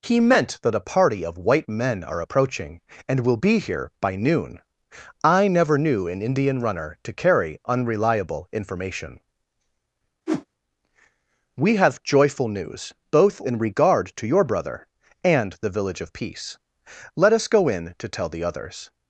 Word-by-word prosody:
"He 235 -1 +2
meant 245 +2 +4
that - - +1
a - - -3
party 145 - +2
of 85 +1 -8
white 110 - +1
men 110 -3 -3
are 85 +1 -6
approaching, 85 - -2 0.3
and 130 -2 0
will 125 -1 +3
be 210 - +3
here 185 - -6
by 100 -1 -2
noon. 140 +10 -1 0.6
I 185 +6 +6
never 170 -4 +3
knew 140 - 0
an 90 +3 -7
Indian 135 +2 -1
runner 85 -10 -5
to - - -9
carry 75 -2 +1
unreliable 115 -5 -1
information. 95 -3 -8 2.4
We 195 - +3
have 170 -10 +3
joyful 140 -2 +3
news, 105 -3 -8 0.2
both 195 +7 +5
in 120 -3 -3
regard 110 -3 +2
to - - -8
your - - +4
brother, - - -5 0.4
and 130 - +2
the 110 -2 -3
Village 95 -4 -5
of - - -10
Peace. - - -10 0.6
Let 200 +6 +6
us 215 -1 +2
go 215 -5 +4
in 85 -2 -4
to - - -8
tell - - -6
the 85 +2 -8
others." 85 - -8
120 Hz, 155 wpm, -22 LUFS, 95-155 Hz, 2.4 s, I